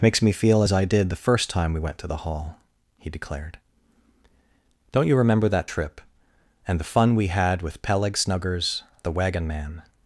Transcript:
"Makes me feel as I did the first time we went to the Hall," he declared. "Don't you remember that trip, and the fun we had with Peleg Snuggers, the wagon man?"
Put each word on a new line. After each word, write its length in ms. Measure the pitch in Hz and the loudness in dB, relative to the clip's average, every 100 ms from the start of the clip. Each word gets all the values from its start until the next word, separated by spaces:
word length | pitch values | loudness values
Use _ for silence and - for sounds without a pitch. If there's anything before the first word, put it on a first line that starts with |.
"Makes 200 | 113 - | 4 4
me 100 | 110 | 2
feel 320 | 95 113 110 | 4 4 4
as 100 | 101 | 4
I 140 | 95 | 2
did 240 | 92 107 90 | 2 2 0
the 80 | 85 | -2
first 320 | - 120 - | 0 0 0
time 240 | 90 82 | -2 0
we 80 | 80 | -2
went 180 | 80 - | -4 -8
to 80 | - | -8
the 100 | 73 | -6
Hall," 400 | 85 78 78 - _ _ _ _ | -6 -6 -8 -14 _ _ _ _
he 120 | 78 | -12
declared. 500 | 78 - 71 78 - _ _ _ _ _ _ _ _ _ _ _ _ _ | -12 -10 -10 -10 -18 _ _ _ _ _ _ _ _ _ _ _ _ _
"Don't 140 | 131 156 | 0 2
you 80 | 135 | 4
remember 320 | 117 110 107 | 4 4 2
that 180 | 95 | 0
trip, 360 | - - 76 - - _ _ _ _ _ - | -2 -6 -6 -10 -20 _ _ _ _ _ -4
and 100 | 87 | -4
the 60 | |
fun 300 | - 123 117 | 0 2 4
we 140 | 113 98 | 4 0
had 340 | 95 90 92 | 0 0 0
with 180 | 82 - | -6 -8
Peleg 360 | - 101 101 98 | -2 -2 -2 -2
Snuggers, 680 | - 92 92 87 - - - _ | -2 -2 -2 -4 -4 -6 -14 _
the 80 | 87 | -6
wagon 360 | 82 92 87 80 | -2 -2 -2 -4
man?" 360 | 76 73 78 - _ | -6 -8 -12 -18 _